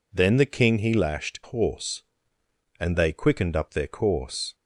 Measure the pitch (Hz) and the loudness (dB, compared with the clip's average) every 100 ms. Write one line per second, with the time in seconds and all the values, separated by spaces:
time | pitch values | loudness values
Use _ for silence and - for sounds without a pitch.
0 | _ 90 92 123 143 - 117 113 113 113 | _ 2 4 4 2 4 2 2 0 0
1 | 78 73 - - - 123 92 - - - | 0 -2 -8 -14 -10 -2 -2 -2 -10 -12
2 | _ _ _ _ _ _ _ _ 87 87 | _ _ _ _ _ _ _ _ -2 0
3 | 82 - 151 143 87 80 - - 69 - | 0 2 0 0 -2 -2 -4 -6 -6 -2
4 | 107 80 65 - - _ | -2 -2 -6 -10 -12 _